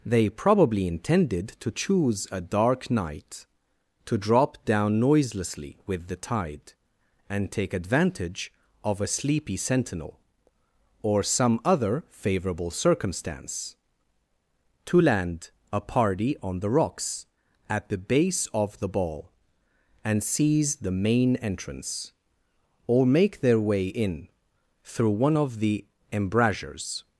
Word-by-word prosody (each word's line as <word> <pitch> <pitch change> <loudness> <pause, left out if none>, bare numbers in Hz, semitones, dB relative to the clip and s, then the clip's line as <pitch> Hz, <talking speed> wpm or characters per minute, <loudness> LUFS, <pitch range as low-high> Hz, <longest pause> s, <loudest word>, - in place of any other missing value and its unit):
They 110 -1 +4
probably 155 - +4
intended 95 - +1
to - - -4
choose 135 - +1
a 95 -1 -5
dark 110 +8 +1
night 90 -12 -4 0.6
to - - -1
drop 115 +8 +3
down 105 -1 +2
noiselessly 115 - +1
with 90 -3 -6
the 95 - -6
tide, 90 -6 -6 0.6
and 100 -2 -3
take 100 -4 -3
advantage 95 - -1 0.3
of 105 -2 -2
a 100 - -2
sleepy 145 -8 -1
sentinel, 95 - -3 0.8
or 105 -2 +2
some 120 +1 +3
other 180 -2 +2
favorable 95 -3 -3
circumstance, 105 - -2 1.1
to 175 - +5
land 95 - +2 0.2
a 105 - -1
party 115 +3 0
on 90 -1 -5
the 100 - -3
rocks - - 0 0.4
at 105 0 -4
the 105 - -2
base 150 - +2
of 105 -1 -2
the 100 - -4
ball, 90 -5 -4 0.7
and 105 -1 0
seize 150 +4 +2
the 95 -10 -5
main 120 +7 +3
entrance, 90 - -6 0.7
or 125 +2 +5
make 185 +11 +4
their 120 -4 +5
way 100 -3 0
in 95 -6 -4 0.6
through 110 -2 0
one 140 +9 +3
of 135 -8 -1
the 105 -2 -1 0.3
embrasures. 105 +1 -1
105 Hz, 120 wpm, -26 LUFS, 95-130 Hz, 1.1 s, to